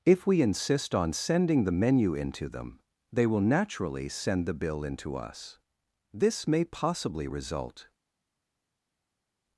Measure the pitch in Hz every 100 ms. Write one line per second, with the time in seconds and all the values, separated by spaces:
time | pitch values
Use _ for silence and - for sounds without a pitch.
0 | - 180 - 185 120 90 - 143 - 104
1 | 82 80 - 170 175 147 92 87 117 135
2 | 98 73 69 - 71 62 60 - _ _
3 | _ 117 117 110 101 151 208 - 87 67
4 | 69 - - 92 87 78 82 76 73 71
5 | 80 67 55 - - - _ _ _ _
6 | _ 101 214 - - 156 170 - 147 175
7 | 110 78 69 71 69 76 62 - - _
8 | _ _ _ _ _ _ _ _ _ _
9 | _ _ _ _ _